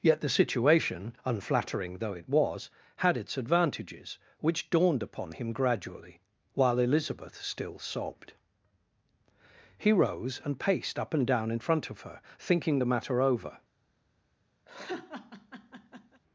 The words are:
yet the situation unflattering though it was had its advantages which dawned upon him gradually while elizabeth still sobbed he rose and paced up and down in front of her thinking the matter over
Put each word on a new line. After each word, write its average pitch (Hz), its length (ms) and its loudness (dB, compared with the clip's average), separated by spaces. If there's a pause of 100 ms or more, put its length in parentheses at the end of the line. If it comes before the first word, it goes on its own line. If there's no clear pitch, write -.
yet 156 200 4
the 147 80 -2
situation 123 840 2 (100)
unflattering 101 720 -2
though 107 140 -4
it 87 140 -12
was 127 440 0 (260)
had 175 180 2
its 107 220 -6
advantages 139 800 -2 (220)
which - 320 -2
dawned 160 320 4
upon 87 300 -6
him 113 200 -4
gradually 110 680 -2 (340)
while 123 260 4
elizabeth 131 560 0
still 87 420 -8
sobbed - 560 -8 (1400)
he 214 140 4
rose 120 520 2
and 143 160 -4
paced - 380 0
up 117 160 -2
and 143 120 4
down 113 260 2
in 117 80 0
front 160 300 0
of - 120 -10
her - 200 -14 (180)
thinking 170 400 2
the 127 80 2
matter 123 360 0
over 120 380 0 (2750)